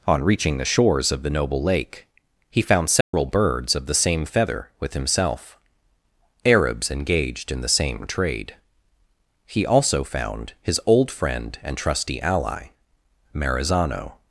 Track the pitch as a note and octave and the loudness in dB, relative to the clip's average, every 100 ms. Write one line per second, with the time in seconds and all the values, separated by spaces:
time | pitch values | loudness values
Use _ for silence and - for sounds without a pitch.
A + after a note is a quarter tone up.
0 | - D2+ A2 G#3+ D#2 C#2 C2 - A#2+ C#2 | 2 2 2 2 0 -2 0 4 4 4
1 | B1+ C2+ C#2+ D2+ C#2+ C#2 D#2+ F2 - - | 0 -2 -2 -2 -2 0 0 0 -2 -16
2 | _ _ _ _ _ - - F#2 E2 - | _ _ _ _ _ -2 4 2 4 0
3 | - E2 C2+ G2 G2 B1 B1+ D2 C2+ D2 | 0 -2 0 2 2 0 -2 -4 -2 0
4 | F2+ E2 D2+ A2+ A2+ A#1+ - _ - C#2+ | 0 0 0 0 0 -4 -10 _ -6 -4
5 | C2+ - F2+ A#1+ - - _ _ _ _ | -2 0 0 -2 -10 -20 _ _ _ _
6 | _ _ _ _ B2+ A2+ C#2 A1+ - C2+ | _ _ _ _ 4 6 4 -2 -4 -4
7 | C#2+ E2+ C2 A#1+ - C2 B1 - D2 G#1+ | 0 0 0 -6 -8 -6 0 0 0 -4
8 | G1+ - F2+ A1+ G1+ - _ _ _ _ | -6 -2 -2 -2 -10 -18 _ _ _ _
9 | _ _ _ _ _ A2+ - B2 - C#2+ | _ _ _ _ _ -2 4 2 4 -2
10 | C2+ C2+ A1 G#1 A1+ - - E2+ - A#2 | -2 -4 -6 -6 -12 -8 -4 -2 4 4
11 | C3 - C#2+ A#1+ A1+ - D2 C2+ - D2 | 4 -2 -4 -2 -8 -10 -10 -4 -2 -2
12 | - C2 E2 F#2 A1+ - - _ _ _ | -4 -4 0 0 -2 -8 -14 _ _ _
13 | _ _ _ D#2 C#2 B1+ D2 F2+ D#2+ G1+ | _ _ _ -4 -2 -2 0 0 0 -4
14 | - - _ | -10 -18 _